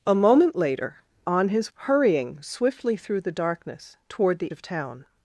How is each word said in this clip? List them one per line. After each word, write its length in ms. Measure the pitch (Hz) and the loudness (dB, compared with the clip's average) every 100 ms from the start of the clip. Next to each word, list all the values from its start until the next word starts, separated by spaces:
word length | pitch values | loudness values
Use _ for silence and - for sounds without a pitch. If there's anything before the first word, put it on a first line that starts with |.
| - | 2
A 80 | |
moment 400 | 196 202 269 349 | 4 6 6 6
later 480 | 185 156 131 127 - _ _ | 2 -2 -2 -6 -10 _ _
on 220 | - 180 190 | -2 0 0
his 240 | 214 220 | -2 -4
hurrying 640 | _ - 277 254 151 123 143 | _ 0 2 4 2 -2 -10
swiftly 540 | - - 247 - 240 214 | -16 -2 -2 0 -4 -4
through 260 | - 202 | -4 -6
the 100 | 180 | -4
darkness 640 | 165 170 170 - - - - _ | -4 -4 -4 -10 -16 -20 -20 _
toward 300 | - 185 175 | -2 0 0
the 160 | 165 | -6
of 100 | 156 | -10
town. 460 | - 170 139 123 135 _ | -8 -8 -8 -12 -20 _